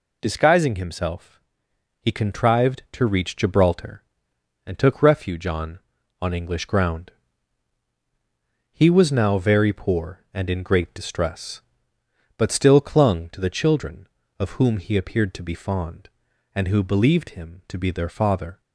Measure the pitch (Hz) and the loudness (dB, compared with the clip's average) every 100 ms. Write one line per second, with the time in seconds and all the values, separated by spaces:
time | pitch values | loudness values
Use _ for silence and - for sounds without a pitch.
0 | _ _ 113 - 147 180 151 95 90 - | _ _ -8 0 4 4 2 -4 -8 -6
1 | 85 87 _ _ _ _ _ _ _ _ | -6 -6 _ _ _ _ _ _ _ _
2 | - - 104 - 120 117 127 127 _ - | -6 -2 -4 0 0 2 0 -2 _ -4
3 | 120 95 90 - 101 98 90 85 - - | 0 0 -2 -4 0 4 2 2 -10 -18
4 | _ _ _ _ _ _ - 92 131 - | _ _ _ _ _ _ -14 0 0 4
5 | 151 147 - 85 90 78 80 80 _ _ | 2 2 -4 -6 -6 -6 -8 -12 _ _
6 | _ _ 90 87 85 87 - 101 87 82 | _ _ -4 -4 -6 -8 -2 0 0 -4
7 | 87 _ _ _ _ _ _ _ _ _ | -12 _ _ _ _ _ _ _ _ _
8 | _ _ _ _ _ _ _ _ 160 180 | _ _ _ _ _ _ _ _ 4 6
9 | 165 131 104 101 101 104 107 98 - 87 | 4 2 2 2 2 4 2 0 -2 -2
10 | 82 - _ 95 92 90 90 92 85 - | -4 -16 _ -8 -4 -4 2 0 0 -12
11 | - - 120 - - - _ _ _ _ | -10 -4 -4 -6 -16 -18 _ _ _ _
12 | _ _ _ _ 110 - 139 139 - 151 | _ _ _ _ -2 2 4 4 4 2
13 | 135 85 85 - 92 - 160 156 73 90 | 2 0 -6 -6 -6 -2 0 0 -4 -14
14 | - _ _ _ 98 - 127 107 - 101 | -20 _ _ _ -6 0 0 0 -2 -2
15 | - 117 101 - 87 80 - 95 82 85 | 0 -2 -2 -4 -10 -10 -6 -6 -6 -10
16 | - _ _ _ _ 98 90 104 92 98 | -20 _ _ _ _ -4 0 0 2 2
17 | 123 170 - - 82 92 - 95 92 90 | 4 2 -2 -16 -16 -18 -12 -6 -4 -4
18 | 85 - 107 95 - - _ | -6 0 0 0 -4 -16 _